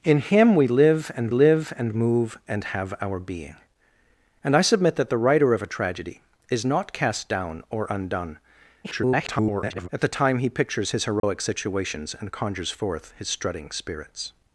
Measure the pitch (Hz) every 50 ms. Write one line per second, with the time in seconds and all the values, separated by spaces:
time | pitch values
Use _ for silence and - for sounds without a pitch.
0 | _ 165 147 147 - - 196 208 226 233 208 160 139 120 120 131 147 156 160 160
1 | 151 - - - 117 110 120 123 143 156 160 160 156 - - - 123 117 107 113
2 | 117 117 117 120 117 110 - - _ - 110 104 95 - - 98 95 95 98 -
3 | 101 98 98 92 92 92 92 85 76 71 80 - _ _ _ _ _ _ _ _
4 | _ _ _ _ _ _ _ _ - 143 139 156 185 - 233 196 185 165 160 -
5 | 135 - 131 113 117 127 147 156 147 127 117 98 101 95 - - 107 90 87 -
6 | 85 87 - _ _ _ _ _ _ _ 131 117 107 127 143 175 202 - - -
7 | 151 120 104 - - _ 107 95 92 85 80 80 - _ 113 110 104 - 104 98
8 | 95 90 98 92 87 80 76 - _ _ _ _ _ _ _ _ - - - -
9 | - 127 127 - - - - 110 110 107 101 98 - - - 95 90 92 - -
10 | - - - - 143 135 131 123 131 123 - - 135 - - 117 101 - - 113
11 | - 113 104 104 - 101 92 - - - 104 - - 104 92 98 95 - - 76
12 | 76 78 - - 110 95 - - 117 104 98 92 85 - - - 110 98 85 78
13 | - - - - 101 - - - - 95 85 82 73 71 - - - - 85 76
14 | 73 - _ - - - _ _ _ _